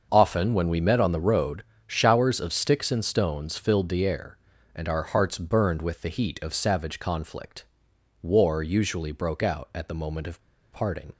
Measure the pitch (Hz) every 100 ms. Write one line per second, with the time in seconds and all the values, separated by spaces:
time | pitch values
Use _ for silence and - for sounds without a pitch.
0 | _ 107 101 87 101 104 85 85 87 123
1 | 95 82 90 104 71 73 - _ _ -
2 | 117 117 127 - 87 - - 143 - 120
3 | - - 90 73 76 - - 104 87 90
4 | 95 78 - - _ _ _ - 82 80
5 | 76 110 98 - 85 113 98 80 82 82
6 | 82 101 104 - 80 - 107 92 78 -
7 | - 82 80 - - - - _ _ _
8 | _ _ 82 104 90 78 80 101 101 90
9 | 78 71 85 78 107 78 - - 82 80
10 | 78 80 80 82 _ _ _ - 107 80
11 | -